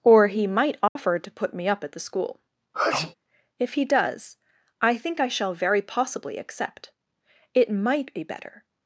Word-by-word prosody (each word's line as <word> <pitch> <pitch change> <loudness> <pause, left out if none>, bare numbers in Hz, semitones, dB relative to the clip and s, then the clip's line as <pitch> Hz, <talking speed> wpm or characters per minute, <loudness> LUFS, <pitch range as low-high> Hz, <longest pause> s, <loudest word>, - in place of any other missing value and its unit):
Or 220 -3 +10
he 205 0 0
might 265 +9 +2
offer 205 -5 +1
to 195 - -15
put 190 -2 -4
me 175 - -5
up 205 0 +1
at - - -8
the - - -13
school. - - -5 1.2
If 245 0 -2
he 285 -1 +2
does, 270 0 +1 0.4
I 235 +1 +4
think 335 +6 -5
I 265 - +3
shall 200 -7 -1
very 195 +4 +2
possibly 250 +6 -3
accept. - - -8 0.6
It 245 -3 +5
might 250 +8 0
be - - -6
better." - - -13
230 Hz, 170 wpm, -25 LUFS, 200-265 Hz, 1.2 s, Or